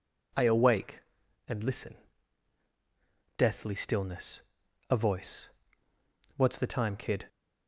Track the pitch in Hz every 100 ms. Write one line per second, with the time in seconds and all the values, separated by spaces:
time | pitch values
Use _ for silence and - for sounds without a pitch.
0 | _ _ _ - 120 113 123 110 - -
1 | _ _ _ _ - 107 113 - - -
2 | _ _ _ _ _ _ _ _ _ _
3 | _ _ _ - 117 - 110 101 - 107
4 | 95 90 - - _ _ _ _ _ 117
5 | 107 92 - - - _ _ _ _ _
6 | _ _ _ - 131 - 127 - 110 98
7 | - 101 - _ _ _